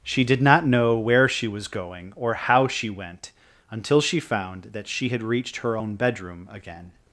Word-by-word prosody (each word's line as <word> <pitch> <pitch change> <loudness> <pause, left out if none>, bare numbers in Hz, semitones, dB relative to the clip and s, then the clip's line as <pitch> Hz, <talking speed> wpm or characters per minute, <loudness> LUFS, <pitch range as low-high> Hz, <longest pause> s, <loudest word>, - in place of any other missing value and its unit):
She 130 - 0
did 130 +1 +1
not 145 +4 +6
know 120 -3 +3
where 120 +4 +4
she 120 -2 -2
was 105 -1 -8
going 90 +1 -11
or 120 -2 -3
how 125 +3 +3
she 120 -3 -4
went 95 -3 -14 0.4
until 110 +7 +1
she 150 +3 0
found 95 - -7
that 105 -2 -11
she 125 +3 -3
had 125 -1 -4
reached 120 +2 -4
her 115 -3 -3
own 110 -1 -7
bedroom 95 -6 -5
again. 90 -4 -17
115 Hz, 195 wpm, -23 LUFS, 100-125 Hz, 0.4 s, not